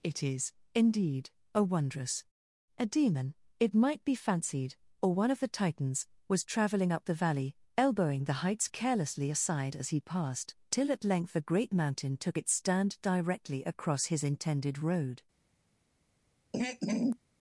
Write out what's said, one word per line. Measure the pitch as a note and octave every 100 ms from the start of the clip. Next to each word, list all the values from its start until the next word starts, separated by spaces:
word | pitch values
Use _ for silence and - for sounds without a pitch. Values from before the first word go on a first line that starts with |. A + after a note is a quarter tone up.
It | F3 -
is, | C#3 C3 - - -
indeed, | A#3 A3+ G#3+ F3 C3+ - _ _
a | G#3+
wondrous. | G3 F3 C#3 D3 B2+ - - _ _ _ _ -
A | A#3+
demon, | D#4 C#4 C#3+ C3 - - _
it | A3+
might | G#3+ C4 D4+
be | -
fancied, | B3+ - F3 - C#3 C3 - - -
or | F#3+
one | F3+ A#3
of | C4+
the | B3+
Titans, | - F#3 - C3+ C3 - - -
was | F#3+
travelling | - A3+ G#3+ G3+ F3+
up | E3
the | -
valley, | E3 E3+ C#3 C3+ - - -
elbowing | C4+ G#3 D#3+ C#3
the | C#3 C3+
heights | F3+ G#3+ -
carelessly | - A#3+ A#3+ D3+ - C#3
aside | D3+ - D3+ C3+
as | - -
he | D3+
passed, | - F3+ C#3+ B2+ - - _
till | - C#4
at | C#4
length | G#3 F#3 E3+
a | E3+
great | - E3+ B3+
mountain | F#3 D3 C3+ C3+ C3+
took | F3+ D#3+
its | -
stand | - - F#3 G3 -
directly | G3+ F3+ E3+ F3+ - C3+ C3+
across | - - C#3 -
his | D#3+
intended | C#3+ C#3+ D#3+ D3 C#3 C#3
road. | D#3 F3+ C3+ B2 _ _ _ _ _ _ _ _ _ _ _ _ _ A#3 B3+ - A3+ A3+ C4+ - _ _ _